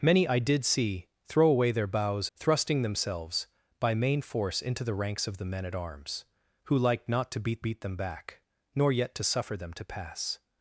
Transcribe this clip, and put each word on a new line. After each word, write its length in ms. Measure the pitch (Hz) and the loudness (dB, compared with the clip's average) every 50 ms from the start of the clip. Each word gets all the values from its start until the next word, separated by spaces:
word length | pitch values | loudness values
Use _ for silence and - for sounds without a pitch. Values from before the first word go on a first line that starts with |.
Many 260 | - 156 180 190 180 | 6 6 6 6 4
I 120 | 143 127 123 | 4 2 2
did 260 | 117 135 143 143 123 | 4 2 2 2 2
see 420 | - - 139 120 104 95 92 - _ _ _ _ | 0 0 2 2 0 -2 -4 -8 _ _ _ _
throw 220 | - - 151 160 | 0 4 6 6
away 240 | 160 143 123 123 120 | 6 6 6 4 2
their 160 | 113 117 104 | 2 2 0
bows 440 | 98 101 107 104 101 101 101 98 - _ | 0 0 0 0 0 0 -2 -4 -6 _
thrusting 460 | - - 156 156 143 - - 156 139 | -2 2 2 2 2 2 0 0 0
themselves 640 | 120 107 101 - - 110 92 85 80 82 - - - _ _ _ _ _ _ _ | 0 0 -2 -2 -4 -4 -4 -6 -6 -6 -6 -6 -6 _ _ _ _ _ _ _
by 120 | - 117 113 | 0 0 2
main 280 | 110 120 131 143 147 | 2 2 2 0 0
force 400 | 131 - - 117 104 92 - - | -2 -4 -2 -2 -2 -2 -2 -4
into 220 | - 127 123 - 123 | -4 -4 -4 -2 -2
the 100 | 117 104 | -2 -2
ranks 320 | 98 101 101 104 - - | -2 -2 -2 -2 -4 -4
of 120 | 113 101 - | -6 -6 -6
the 60 | 101 | -6
men 200 | 92 95 95 92 | -4 -4 -4 -4
at 100 | 92 92 | -4 -4
arms, 500 | 90 87 85 76 71 73 - - - - _ _ _ _ _ _ _ _ | -6 -6 -6 -10 -12 -12 -12 -12 -12 -12 _ _ _ _ _ _ _ _
who 140 | - 143 131 | 0 2 4
liked 300 | 123 123 120 - _ - | 4 4 2 2 _ -2
not 220 | 117 123 127 _ | 0 0 0 _
to 80 | - 113 | -6 -4
beat 240 | 101 113 113 - | -2 -2 -4 -2
beat 240 | - 113 110 _ | -2 -4 -4 _
them 140 | - 98 95 | -6 -6 -4
back, 440 | 90 98 92 82 - - - - _ _ _ _ _ _ _ _ | -4 -4 -6 -6 -8 -14 -18 -20 _ _ _ _ _ _ _ _
nor 160 | 139 143 143 | 2 2 2
yet 240 | 131 120 120 - _ | 4 2 0 -2 _
to 80 | - | -4
suffer 340 | - - - 123 113 - 107 | -4 -2 -2 -2 -2 -4 -6
them 160 | 92 87 85 82 | -8 -8 -10 -10
to 100 | - 98 | -12 -12
pass. 540 | - - 101 87 82 - - - - - - _ _ _ _ | -10 -8 -10 -10 -10 -10 -8 -8 -8 -8 -10 _ _ _ _